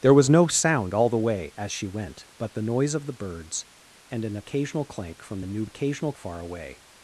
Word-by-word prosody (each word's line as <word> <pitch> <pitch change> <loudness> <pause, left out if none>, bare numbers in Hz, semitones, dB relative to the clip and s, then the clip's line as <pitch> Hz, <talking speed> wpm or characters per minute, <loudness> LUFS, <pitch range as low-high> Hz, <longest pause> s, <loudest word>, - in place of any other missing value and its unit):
There 135 +1 +9
was 145 0 +8
no 170 +2 +9
sound 145 - +3
all 120 +3 +5
the 115 -1 +1
way 110 -3 -1
as 105 -1 -7
she - - -3
went 105 0 -9
but - - -7
the 110 - -4
noise 130 +7 +1
of 150 -2 -3
the 145 - -7
birds, 85 -8 -7 0.4
and 115 -2 -4
an 105 -2 -5
occasional 140 +7 -3
clank 95 -11 -12
from 105 -3 -9
the 95 - -8
new 105 +3 -4
occasional 145 +6 -3
far 85 -10 -11
away. 85 0 -12
110 Hz, 220 wpm, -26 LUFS, 100-140 Hz, 0.4 s, There